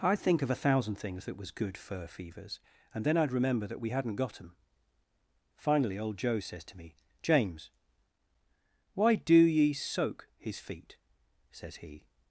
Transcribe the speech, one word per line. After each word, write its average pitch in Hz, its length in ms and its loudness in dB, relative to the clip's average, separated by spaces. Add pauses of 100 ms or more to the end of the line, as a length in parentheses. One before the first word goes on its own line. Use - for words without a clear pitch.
I'd 196 160 2
think 170 220 2
of 131 80 -2
a 127 60 0
thousand 120 400 0
things 92 300 -8
that 104 120 -8
was 98 140 -12
good 98 260 -4
fur 90 300 -10
fevers, 90 520 -14 (340)
and 110 120 -4
then 156 120 2
I'd 151 140 2
remember 123 360 0
that 101 120 -8
we 113 120 -4
hadn't 120 240 -4
got 120 260 -4
'em. 85 140 -18 (1000)
Finally 127 440 0
old 107 180 -4
Joe 117 220 0
says 90 260 -10
to - 120 -18
me, 85 180 -16 (260)
'James, 107 480 0 (1200)
why 220 220 4
do 165 200 6
ye 156 380 8
soak - 540 -4 (100)
his - 220 -8
feet?' - 380 -14 (540)
says - 260 -14
he. 76 300 -16 (240)